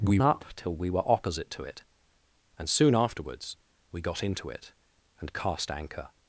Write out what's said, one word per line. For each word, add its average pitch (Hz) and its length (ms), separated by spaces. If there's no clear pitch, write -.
We 101 160
up 143 260
till 87 180
we 90 160
were 90 160
opposite 92 460
to - 120
it, - 200
and 85 100
soon 143 280
afterwards 82 600
we 87 100
got 90 220
into 95 260
it, - 220
and - 120
cast - 380
anchor. 73 400